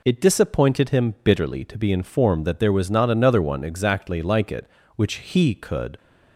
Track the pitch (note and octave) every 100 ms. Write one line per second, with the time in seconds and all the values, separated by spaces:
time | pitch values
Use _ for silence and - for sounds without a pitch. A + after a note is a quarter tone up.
0 | C3 A#2+ F#3+ - G3+ - C#3 C3 C3 C3
1 | A#2+ G#2 - G2 D2 C2 - G#2+ G#2 F#2
2 | F2+ - A#2 E2 D#2 E2 G#2+ G2 F2+ A2
3 | A#2+ A2+ B2+ A#2 D2+ C#2 D2+ F2 G2+ G2
4 | - E2+ E2 A2 G2+ B1+ - _ _ -
5 | G#2+ - - F3+ D#3+ F#2+ - C#2 A#1+ -
6 | _ _ _